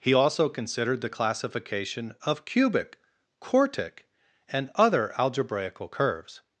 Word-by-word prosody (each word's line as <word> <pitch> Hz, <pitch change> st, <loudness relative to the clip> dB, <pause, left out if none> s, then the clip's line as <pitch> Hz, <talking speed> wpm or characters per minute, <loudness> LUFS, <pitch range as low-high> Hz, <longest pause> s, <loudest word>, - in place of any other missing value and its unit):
He 130 Hz, +1 st, +4 dB
also 150 Hz, +4 st, +5 dB
considered 120 Hz, +1 st, -2 dB
the -, -, -3 dB
classification 110 Hz, +3 st, -4 dB
of 150 Hz, 0 st, -1 dB
cubic, 260 Hz, +1 st, +1 dB, 0.4 s
quartic, 270 Hz, +2 st, +1 dB, 0.5 s
and 135 Hz, -1 st, -3 dB
other 225 Hz, +3 st, +5 dB
algebraical 125 Hz, -7 st, -2 dB
curves. -, -, -3 dB
130 Hz, 110 wpm, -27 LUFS, 120-150 Hz, 0.5 s, also